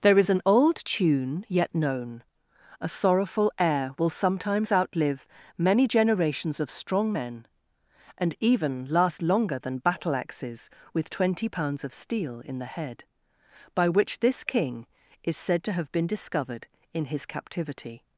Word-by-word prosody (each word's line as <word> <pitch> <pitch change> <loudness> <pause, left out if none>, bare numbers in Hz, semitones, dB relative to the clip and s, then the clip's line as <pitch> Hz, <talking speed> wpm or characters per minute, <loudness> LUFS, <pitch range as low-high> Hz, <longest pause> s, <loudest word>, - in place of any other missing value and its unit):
There 200 -1 +8
is 200 -1 +6
an 185 -1 +3
old 265 +11 +7
tune 155 -1 +1
yet 180 -3 0
known, 125 -6 -2 0.6
a - - -4
sorrowful 195 +3 +3
air 145 -7 +2
will 165 0 +3
sometimes 200 +4 0
outlive 165 -7 +1 0.3
many 195 +10 +5
generations 180 - +2
of 150 -4 -2
strong 210 +3 0
men, 120 - -5 0.7
and 170 -3 -1
even 150 - +1
last 170 +4 +2
longer 185 - +1
than 130 0 -6
battle 175 -4 +1
axes 125 -2 -6 0.2
with 160 -2 -2
twenty 185 +4 0
pounds 145 -7 -3
of 140 - -7
steel 160 - -3
in 130 +1 -9
the 125 +6 -9
head, 140 -7 -7 0.7
by 175 -1 +4
which 200 +7 +2
this 245 +3 +2
King 125 - -2 0.4
is 165 -3 -1
said 170 -2 0
to 210 - -1
have 170 -6 -4
been 170 0 0
discovered 150 - -4 0.2
in 160 -3 -3
his 145 +1 -4
captivity. 140 -8 -7
170 Hz, 150 wpm, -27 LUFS, 140-195 Hz, 0.7 s, There